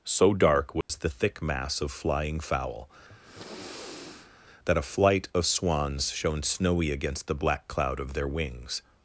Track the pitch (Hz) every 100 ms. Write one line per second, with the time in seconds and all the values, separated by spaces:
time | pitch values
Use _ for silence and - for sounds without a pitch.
0 | - - 92 101 90 71 69 82 - -
1 | 80 - 104 - 80 67 67 - 73 -
2 | 82 71 76 78 - 67 64 57 - -
3 | - - - - - - - - - -
4 | - - - - - - - 80 - -
5 | 98 98 - 90 87 - 92 78 71 67
6 | - - 85 76 69 - 90 87 78 71
7 | 71 71 - 73 76 71 - - 65 67
8 | 67 73 69 76 73 62 62 - _ _